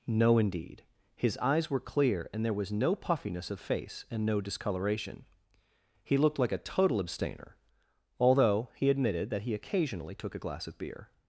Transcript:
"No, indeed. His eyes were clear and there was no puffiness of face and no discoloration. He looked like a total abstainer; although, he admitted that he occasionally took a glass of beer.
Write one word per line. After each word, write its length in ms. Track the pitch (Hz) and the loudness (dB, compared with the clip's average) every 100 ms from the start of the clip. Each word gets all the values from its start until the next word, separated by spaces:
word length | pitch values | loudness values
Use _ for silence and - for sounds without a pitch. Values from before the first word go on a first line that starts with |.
| - | 0
"No, 320 | 110 113 117 | 4 6 6
indeed. 440 | 107 87 - - _ _ _ | 4 0 -8 -16 _ _ _
His 220 | - 120 - | -2 0 2
eyes 320 | 127 156 156 | 0 0 0
were 100 | 135 | -4
clear 480 | - 147 139 92 - | -2 2 2 2 -4
and 100 | 110 | -4
there 120 | 113 | -2
was 160 | 101 95 | -2 -2
no 240 | 104 135 | 0 0
puffiness 560 | 196 - 160 131 90 - | 0 -2 -4 -2 -6 -6
of 80 | 98 | -8
face 460 | - 107 - - - | -2 -4 -4 -14 -8
and 160 | 113 | -2
no 160 | 110 107 | 0 0
discoloration. 840 | 98 - 107 92 101 107 - - - _ _ _ _ _ _ _ | -2 -4 -4 -2 -2 -2 -6 -12 -18 _ _ _ _ _ _ _
He 140 | - 139 | 0 2
looked 220 | 147 147 | 2 2
like 120 | 123 | 0
a 60 | 95 | 0
total 420 | - - 190 113 | -2 2 2 2
abstainer; 600 | 90 - 73 50 - - _ _ _ _ _ _ | -2 -4 -4 -6 -16 -20 _ _ _ _ _ _
although, 500 | 123 131 117 101 123 | 4 6 4 4 -2
he 140 | - 139 | 0 0
admitted 400 | 139 120 85 107 | 2 2 0 -2
that 140 | 104 | -4
he 120 | 113 | -4
occasionally 600 | 107 - 196 151 92 76 98 | -6 -2 -2 0 -4 -8 -8
took 180 | 104 | -8
a 100 | 90 | -6
glass 240 | 90 76 - | -6 -6 -8
of 100 | - | -8
beer. 320 | 73 - 104 _ | -10 -10 -16 _